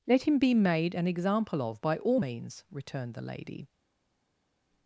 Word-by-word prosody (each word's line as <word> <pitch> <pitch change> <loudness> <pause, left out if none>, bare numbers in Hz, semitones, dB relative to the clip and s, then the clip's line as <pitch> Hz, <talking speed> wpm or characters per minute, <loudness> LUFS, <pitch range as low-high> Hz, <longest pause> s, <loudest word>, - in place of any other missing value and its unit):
"Let 255 +2 +4
him 300 -3 +3
be 255 -3 +4
made 175 -5 +2
an 175 -1 -2
example 180 -1 -1
of, 115 -2 -6
by 155 +4 -1
all 250 +3 +2
means," 125 - -5
returned 135 -4 -10
the - - -12
lady. 65 0 -12
175 Hz, 160 wpm, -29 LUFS, 135-225 Hz, -, Let